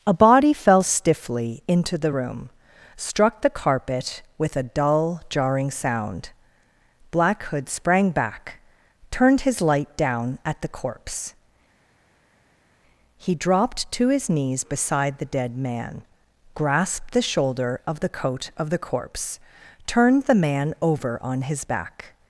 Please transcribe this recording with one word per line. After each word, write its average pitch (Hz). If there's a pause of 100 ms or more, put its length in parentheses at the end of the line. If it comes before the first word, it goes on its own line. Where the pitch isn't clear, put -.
A 202
body 262
fell 190
stiffly 120
into 175
the 156
room, 127 (440)
struck -
the 285
carpet - (140)
with 156
a 135
dull, 151
jarring 135
sound. 107 (840)
Black 175
Hood 143
sprang 185
back, - (500)
turned 262
his 254
light 147
down 123
at 156
the 160
corpse. - (1800)
He -
dropped 185
to 247
his 269
knees 135
beside 143
the 135
dead 123
man, 120 (500)
grasped 151
the 247
shoulder 127
of 151
the 180
coat -
of 156
the 170
corpse, - (480)
turned 254
the 262
man 143
over 139
on 131
his 143
back. - (140)